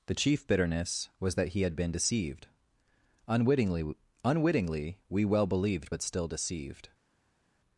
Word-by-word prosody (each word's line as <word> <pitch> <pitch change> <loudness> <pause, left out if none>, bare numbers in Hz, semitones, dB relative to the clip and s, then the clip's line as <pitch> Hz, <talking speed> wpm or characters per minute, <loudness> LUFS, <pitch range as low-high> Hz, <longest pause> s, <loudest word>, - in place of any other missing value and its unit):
The - - -2
chief 140 0 +2
bitterness 85 -4 +1
was 95 -2 -1
that - - +1
he 100 +1 -2
had 90 -4 0
been 85 -1 -1
deceived. 85 - 0 0.8
Unwittingly 110 - +2 0.3
Unwittingly, 100 - +1
we 100 +4 +2
well 105 0 +4
believed 95 -2 -1
but - - -5
still 85 -3 -2
deceived. 75 -4 -5
95 Hz, 130 wpm, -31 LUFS, 85-110 Hz, 0.8 s, well